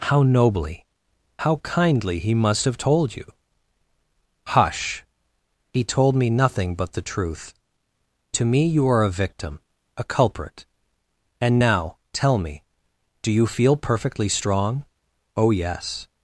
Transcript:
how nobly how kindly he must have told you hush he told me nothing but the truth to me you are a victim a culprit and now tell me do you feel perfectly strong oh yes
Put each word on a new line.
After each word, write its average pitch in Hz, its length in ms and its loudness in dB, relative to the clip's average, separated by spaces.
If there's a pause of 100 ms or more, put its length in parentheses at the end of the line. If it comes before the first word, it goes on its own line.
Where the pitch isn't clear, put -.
how 143 220 2
nobly 113 600 2 (540)
how 156 180 0
kindly 123 600 0
he 101 140 -2
must 110 320 2
have 123 120 -2
told 147 380 0
you - 100 -12 (1200)
hush - 580 0 (640)
he 127 140 -2
told 131 320 2
me 127 140 2
nothing 113 460 0
but 87 180 -6
the 90 80 -6
truth - 520 -8 (800)
to 120 120 -2
me 131 220 2
you 156 200 2
are 120 160 4
a 104 60 2
victim 87 520 -6 (360)
a - 60 -8
culprit - 640 -2 (760)
and 120 200 2
now 101 400 0 (140)
tell 135 260 2
me 78 260 -6 (580)
do 113 100 -2
you 113 140 4
feel 127 300 2
perfectly 113 520 -4
strong 104 560 -2 (520)
oh 110 160 4
yes 87 560 -6 (160)